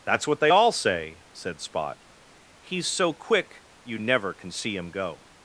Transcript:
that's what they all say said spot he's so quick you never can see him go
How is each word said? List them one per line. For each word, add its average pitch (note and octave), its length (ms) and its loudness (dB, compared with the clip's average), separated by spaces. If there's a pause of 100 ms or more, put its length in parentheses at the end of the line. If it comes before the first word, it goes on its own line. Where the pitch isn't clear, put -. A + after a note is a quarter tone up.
that's - 220 0
what D3 120 0
they D3+ 120 6
all G#3 240 6
say E2 600 -2
said - 280 -10
spot D2 380 -6 (600)
he's F3+ 260 -6
so - 280 0
quick - 500 -2 (180)
you A2+ 160 -10
never G#2+ 360 0
can F2+ 180 -12
see G#2+ 240 -6
him F2 160 -8
go F#2 380 -6 (140)